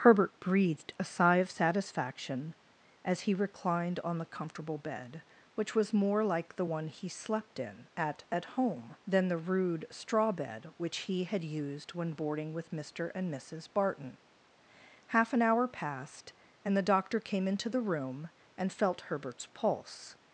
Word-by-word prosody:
Herbert 225 -5 +9
breathed 180 -5 +2
a - - +1
sigh 175 -1 +6
of 185 0 +4
satisfaction, 160 -4 -1 0.5
as 180 -1 +1
he 205 - +2
reclined 180 -3 0
on 170 0 -2
the 165 - -4
comfortable 155 0 -7
bed, 145 -1 -8 0.3
which 215 0 -2
was 220 0 +3
more 205 +1 +4
like 170 -5 0
the 185 - 0
one 160 -2 -2
he 180 +4 -9
slept 220 +4 -4
in - - -9
at 155 -3 -2
at 175 +6 -3
home 210 - 0
than 190 -1 +4
the 175 - +2
rude, 180 0 0
straw 220 -1 +2
bed 140 - -7
which 170 -2 -2
he 185 -2 -1
had 180 0 -2
used 150 -2 -6
when 170 -2 -3
boarding 155 0 -3
with 165 +1 -7
Mister 165 +1 -5
and 185 -2 -3
Missus 160 +3 -9
Barton. 190 -11 0 0.9
Half 225 +1 +5
an 240 - +6
hour 230 +2 +6
passed, 145 - -7 0.3
and 200 -1 +3
the 195 - +1
doctor 195 +3 +4
came 195 -3 -1
into 200 +4 0
the 255 +2 +1
room, 150 - -3 0.3
and 185 0 -1
felt 190 -4 +1
Herbert's 140 -7 -6
pulse. - - -2
175 Hz, 165 wpm, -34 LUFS, 155-200 Hz, 0.9 s, Herbert